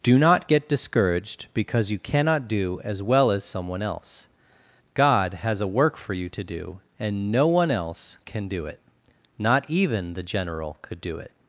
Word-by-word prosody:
Do 125 +1 +7
not 165 +6 +6
get 150 0 +3
discouraged 100 -8 0
because 110 -1 0
you 105 - -1
cannot 145 - +1
do 95 -4 -2
as 100 -1 -5
well 130 +3 +5
as 100 0 -1
someone 90 0 -5
else. 105 -5 -5 0.7
God 125 -11 +4
has 110 -3 -1
a 105 - -1
work 140 +10 +3
for 100 - -7
you 90 -1 -5
to 100 +2 -8
do, 85 +2 -9 0.2
and 100 -1 -3
no 140 +6 +5
one 170 -1 +4
else 85 -10 -3
can 105 -3 -6
do 90 -5 -5
it; - - -11 0.6
not 130 +6 +3
even 115 - 0
The 90 +1 -7
General 85 -5 -5
could - - -12
do - - -6
it. - - -13
105 Hz, 185 wpm, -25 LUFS, 95-135 Hz, 0.7 s, Do